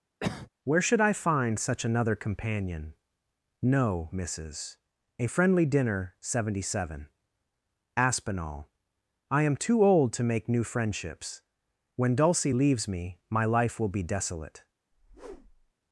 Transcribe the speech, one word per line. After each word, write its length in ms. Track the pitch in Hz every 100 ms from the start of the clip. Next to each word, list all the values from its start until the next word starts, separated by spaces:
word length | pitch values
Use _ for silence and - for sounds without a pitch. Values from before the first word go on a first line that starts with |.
| _ _ - - - _
Where 180 | 127 160
should 180 | 175 226
I 120 | 214
find 460 | 196 175 147 120 107
such 260 | - 117
another 300 | 117 117 113
companion? 800 | 104 110 98 113 107 95 82 78 - _ _ _ _ _ _
No, 480 | 123 135 120 87 82
Missus 680 | 92 87 - 80 73 - - _ _ _ -
A 80 |
Friendly 400 | 120 - 185 180
Dinner 520 | 156 139 123 98 92 _
seventy 520 | - 123 107 98 90
seven 360 | 107 85 76 71 _ _ _ _ _ _ _ _ -
Aspinall, 720 | 127 123 - 95 80 73 71 _ _ _ _ _ _
I 140 | 139
am 120 | 151 135
too 260 | - 233
old 300 | 202 185 127
to 80 | -
make 280 | 120 113 -
new 120 | 120
friendships. 800 | 113 123 110 95 85 - - - _ _ _ _ _ -
When 180 | 123
Dulcie 380 | 123 156 170 143
leaves 380 | 123 143 123 104
me 300 | 90 87 - _
my 160 | 113
life 340 | 110 117 120 -
will 160 | 110
be 80 | 98
desolate.' 640 | 85 98 - 85 78 - _ _ _ _ _ - - - - _ _ _ _